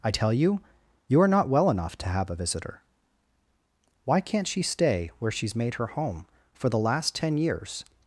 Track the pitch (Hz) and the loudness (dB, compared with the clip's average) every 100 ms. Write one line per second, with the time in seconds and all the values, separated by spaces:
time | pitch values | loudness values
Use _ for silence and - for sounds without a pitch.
0 | 110 - 110 117 170 202 - _ _ _ | -2 0 2 2 2 0 -6 _ _ _
1 | _ 139 196 196 135 135 185 98 85 - | _ 4 6 4 4 2 4 2 -4 -6
2 | 92 95 92 85 87 82 - - _ _ | -2 -2 -2 -4 -4 -4 -8 -14 _ _
3 | _ _ _ _ _ _ _ _ _ _ | _ _ _ _ _ _ _ _ _ _
4 | - 165 - 214 190 190 180 - 165 92 | 0 0 2 -4 -2 -4 -4 2 2 2
5 | 82 - 113 - 110 107 117 - 117 - | -2 -4 -4 -2 -4 -2 -4 -2 -6 -4
6 | 151 82 - _ _ _ 127 110 110 139 | -6 -6 -14 _ _ _ 0 2 2 0
7 | 156 - 160 151 160 90 - - - _ | -4 -4 -2 0 0 -4 -8 -14 -16 _